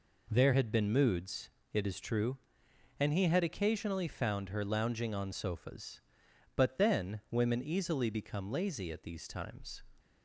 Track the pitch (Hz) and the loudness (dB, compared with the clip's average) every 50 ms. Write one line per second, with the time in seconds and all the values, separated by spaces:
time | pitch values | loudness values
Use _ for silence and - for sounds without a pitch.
0 | _ _ _ _ _ - 107 120 131 139 127 135 123 110 110 113 104 101 107 135 | _ _ _ _ _ 0 2 4 6 6 6 4 2 4 2 2 2 4 4 4
1 | 143 120 92 87 92 - - - - - _ _ _ _ - 107 101 101 92 - | 4 4 4 2 -2 -6 -10 -10 -12 -14 _ _ _ _ -2 0 0 0 -4 -4
2 | - - 117 107 107 120 135 - _ _ _ _ _ _ _ _ - _ _ - | -6 -2 0 0 0 0 -2 -6 _ _ _ _ _ _ _ _ -20 _ _ -2
3 | 143 147 147 180 190 165 170 180 170 160 - - 202 214 226 202 - 208 196 190 | 0 2 2 4 4 4 4 4 2 0 -2 0 0 0 0 0 -2 -2 -2 -2
4 | 180 156 - - 127 110 104 101 98 90 98 107 101 101 107 107 110 120 117 110 | -2 -4 -4 -2 0 0 0 0 -2 -2 -2 -2 0 0 0 0 0 0 0 -2
5 | 117 113 107 98 98 98 92 - - 98 87 - - - - - - - - - | -2 -2 -2 -2 -2 -4 -4 -4 -2 -4 -4 -4 -6 -12 -12 -12 -14 -14 -16 -18
6 | _ _ _ _ _ _ _ _ _ _ _ - 131 127 - - 196 233 190 110 | _ _ _ _ _ _ _ _ _ _ _ 0 0 0 2 2 2 4 4 2
7 | 90 92 107 107 _ _ - 120 120 120 120 123 127 143 165 196 175 - 165 135 | 0 -2 -6 -8 _ _ 0 2 2 2 2 0 -2 -2 -2 -2 0 0 0 2
8 | 123 113 104 110 - - - 101 95 98 117 156 196 202 147 113 95 82 80 76 | 2 0 0 -2 -6 -4 -6 -6 -4 -2 -2 -2 -2 -2 -4 -4 -4 -6 -6 -6
9 | - 85 85 80 - - - 92 87 92 123 135 - - - - - - - - | -8 -8 -10 -8 -10 -8 -8 -8 -8 -8 -10 -12 -12 -12 -12 -14 -16 -18 -20 -20
10 | _ _ _ _ | _ _ _ _